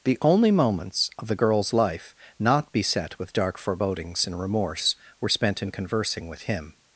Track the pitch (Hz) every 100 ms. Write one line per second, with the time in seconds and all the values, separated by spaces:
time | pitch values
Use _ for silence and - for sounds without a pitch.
0 | 131 127 156 190 226 196 127 92 98 -
1 | - - 107 104 110 107 101 113 104 82
2 | - _ - _ 107 143 - 110 98 98
3 | 82 - 92 - 92 - - 90 101 90
4 | 82 87 - 90 95 107 87 80 - -
5 | - _ 107 - 110 98 101 - 95 110
6 | 104 - 82 76 - 95 76 _ _